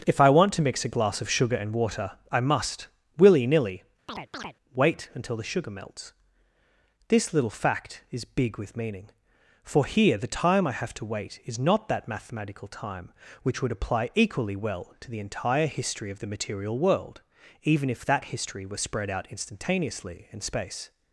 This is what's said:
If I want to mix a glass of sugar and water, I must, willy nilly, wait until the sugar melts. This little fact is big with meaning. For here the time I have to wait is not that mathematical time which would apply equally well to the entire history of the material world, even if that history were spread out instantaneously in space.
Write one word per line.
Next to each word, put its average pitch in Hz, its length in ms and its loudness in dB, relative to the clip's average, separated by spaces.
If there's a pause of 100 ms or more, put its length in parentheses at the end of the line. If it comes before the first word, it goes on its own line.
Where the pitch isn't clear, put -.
If - 120 0
I 139 120 10
want 180 220 6
to 160 100 0
mix 131 200 0
a 127 60 -2
glass 110 320 0
of 110 80 -6
sugar 123 260 2
and 104 200 -4
water, 110 380 -2 (180)
I 131 80 2
must, 131 480 0 (320)
willy 170 260 10
nilly, 120 380 2 (920)
wait 139 400 2
until 117 240 -6
the 110 60 -8
sugar - 260 -4
melts. - 420 -14 (960)
This 226 240 4
little 127 180 2
fact - 600 -4
is 123 160 -8
big 120 320 -2
with 104 180 -10
meaning. 107 320 -8 (560)
For 143 220 2
here 180 320 4
the 120 100 -6
time 185 380 2
I 127 60 -2
have - 220 -8
to - 120 -10
wait 104 400 -8
is 117 120 -8
not 175 300 0
that 110 200 -4
mathematical 104 600 -10
time 95 440 -10 (300)
which - 200 -2
would 127 100 -2
apply - 420 -2
equally 131 420 2
well 98 440 -8
to - 100 -18
the 113 100 -8
entire 123 460 0
history 120 440 -6
of 98 100 -12
the 110 80 -8
material 104 500 -6
world, 151 440 0 (420)
even 147 260 2
if - 160 -4
that 139 200 2
history - 400 -10
were 98 120 -10
spread 104 320 -4
out 95 220 -6
instantaneously 107 1040 -6
in 104 80 -12
space. - 500 -8 (220)